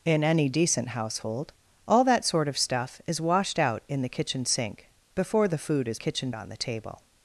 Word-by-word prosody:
In 155 -2 +3
any 155 -2 +4
decent 145 -4 +2
household 115 +3 -5 0.3
all 230 +4 +7
that 245 -4 +5
sort 155 -3 +2
of 140 -2 -4
stuff 125 0 0
is 170 -2 -2
washed 180 +3 +1
out 130 -9 +1
in 140 -1 -2
the 125 - -3
kitchen 135 -3 -3
sink 120 -5 -1 0.2
before 210 +3 +2
the 165 -5 -2
food 140 -3 -2
is 115 0 -4
kitchen 135 -2 -3
on 110 -2 -11
the 110 - -13
table. 115 -1 -7
140 Hz, 200 wpm, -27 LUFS, 120-165 Hz, 0.3 s, all